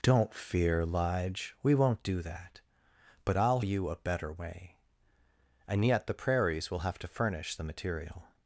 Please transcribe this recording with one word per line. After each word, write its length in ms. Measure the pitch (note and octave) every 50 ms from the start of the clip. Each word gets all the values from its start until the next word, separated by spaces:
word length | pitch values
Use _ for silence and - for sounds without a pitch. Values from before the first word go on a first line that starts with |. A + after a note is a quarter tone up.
| -
"Don't 300 | B2+ B2+ A#2+ A2 - -
fear, 520 | - - - - F2+ F2 E2+ E2 E2 E2+
Lige, 680 | E2 F2 F2 F2 F2 F2+ F#2 F2+ F#2 F#2+ - - - - _
we 140 | - C#3 D3
won't 260 | C3+ C3+ B2+ A#2 -
do 200 | _ G2+ F#2+ F2+
that, 400 | E2+ E2 D#2+ - - - - - _ _ _ _ _ _ _ _ _ - - _ _
but 140 | G#2 F#2
I'll 240 | F#2 G#2+ A#2+ B2+ B2+
you 300 | A2 G2 G2 G2 F#2 D#2
a 60 | E2
better 340 | - _ F2+ F2+ E2+ D#2+ D#2
way, 460 | D#2+ E2+ F2 E2 E2 F2 F2+ F2+ _ _ _ _ _ _ _ _ _ _ _ _ _ _ _ _ _ _ _
and 180 | - G2+ G2+ G#2+
yet 220 | B2 B2 G#2+ -
the 60 | - F#2+
prairies 580 | - - C3+ C3 B2+ G#2+ F2 D#2+ D#2 - -
will 80 | F2+ F2
have 180 | E2+ F#2+ - -
to 80 | -
furnish 480 | - - - A#2 A2 F#2 D#2+ - - -
the 100 | - E2
material." 640 | D#2 D2+ - - F#2 E2+ D#2 D#2 D#2 - F2 - - _ _ _